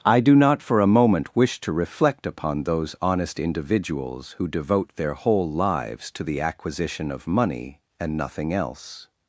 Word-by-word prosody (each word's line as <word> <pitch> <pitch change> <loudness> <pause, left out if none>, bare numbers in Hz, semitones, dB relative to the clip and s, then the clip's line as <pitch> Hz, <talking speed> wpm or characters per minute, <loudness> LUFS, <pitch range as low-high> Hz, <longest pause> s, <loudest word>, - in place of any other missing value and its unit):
I 120 - +6
do 140 +4 +7
not 140 0 +6
for 115 -4 +2
a 100 - +5
moment 105 -2 +4
wish 125 +1 +3
to - - -4
reflect 85 +1 0
upon 75 -2 -4
those 80 -3 -2
honest 90 -1 -1
individuals 80 -6 -3
who 90 - -3
devote 85 +5 -2
their 75 -3 -3
whole 90 - 0
lives 95 +4 -2
to - - -8
the 75 -2 -4
acquisition 80 -2 -4
of 65 - -11
money 65 +4 -2 0.2
and 80 -2 -4
nothing 75 +3 -4
else. 100 - -6
85 Hz, 170 wpm, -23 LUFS, 75-100 Hz, 0.2 s, do